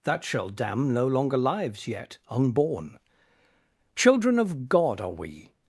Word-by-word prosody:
That - - -2
shall 95 - -3
damn 110 +7 -2
no 120 +1 +1
longer 130 +1 0
lives 125 -5 -2
yet - - -9
unborn. 130 - -1 1.0
Children 250 -1 +5
of 155 - -3
God 170 -4 +2
are 90 0 -6
we! 80 -2 -14
130 Hz, 135 wpm, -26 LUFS, 100-150 Hz, 1.0 s, Children